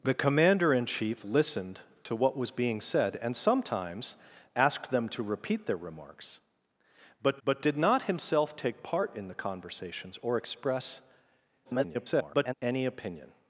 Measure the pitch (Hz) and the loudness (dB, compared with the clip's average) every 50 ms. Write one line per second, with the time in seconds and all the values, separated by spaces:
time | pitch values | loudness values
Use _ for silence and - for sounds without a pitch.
0 | - 127 127 - - 143 139 151 160 180 202 190 175 160 135 123 120 - - - | 0 0 0 2 2 4 6 6 6 6 6 6 4 4 4 4 2 0 -2 -2
1 | 113 107 113 - - 101 110 147 151 - - 104 92 92 95 - - _ - _ | -2 -2 -2 -4 -6 2 2 2 2 2 -2 -6 -6 -6 -10 -14 -18 _ -20 _
2 | _ - 120 110 127 131 - 139 123 113 - - 123 120 113 107 - - - 156 | _ -6 0 2 2 2 2 0 -4 -4 -2 -2 0 0 0 -2 -4 0 2 2
3 | 117 98 98 - 117 117 123 - - 214 247 269 - - - 98 90 87 87 104 | 2 2 -2 -4 -4 -4 -4 2 2 2 2 2 0 -2 -4 -4 -4 -6 -6 -8
4 | 123 - - - - - - - - _ _ 120 131 147 - - - - 131 120 | -8 -8 -10 -14 -20 -20 -20 -20 -20 _ _ 4 4 4 4 0 -4 0 0 0
5 | 117 110 - - 110 101 104 - - - 208 220 - - 101 85 87 85 78 76 | 0 0 -4 -6 -4 -4 -4 -4 -2 -4 -4 -2 0 -2 -2 -2 -4 -10 -10 -12
6 | 73 71 73 - - - - - _ _ _ _ _ _ _ _ _ _ _ _ | -14 -16 -16 -16 -16 -16 -18 -18 _ _ _ _ _ _ _ _ _ _ _ _
7 | - - _ _ - 139 135 135 _ 139 135 - - 156 143 147 156 196 247 262 | -20 -20 _ _ 2 2 2 4 _ 0 0 4 2 2 4 4 4 4 4 4
8 | - - 185 165 - - 165 151 151 - - - - 123 113 - - - - 175 | 2 0 -2 -2 0 2 2 2 2 2 -4 -4 -4 -4 -4 -4 -6 -4 -2 -2
9 | 196 - - 110 101 92 92 - - 101 95 92 85 87 - - 95 87 - - | -2 -2 -4 -10 -10 -8 -10 -6 -4 -4 -4 -4 -8 -10 -10 -10 -10 -10 -10 -10
10 | - 95 - - - 120 123 113 - - - - - 143 131 127 - - - - | -12 -12 -14 -6 -2 0 0 0 0 -4 -8 -4 -2 -2 -2 -2 -4 -6 -8 -10
11 | - _ _ _ _ _ _ _ _ _ _ _ _ - 120 127 143 175 151 120 | -16 _ _ _ _ _ _ _ _ _ _ _ _ -4 -2 -2 -2 0 -2 -6
12 | - - - 147 - - - 143 143 123 131 _ 127 120 123 131 131 127 123 - | -4 0 0 0 0 2 0 0 0 0 -4 _ -2 -2 0 0 0 -2 -4 -4
13 | - 101 87 76 67 62 - _ _ | -8 -8 -8 -8 -14 -18 -20 _ _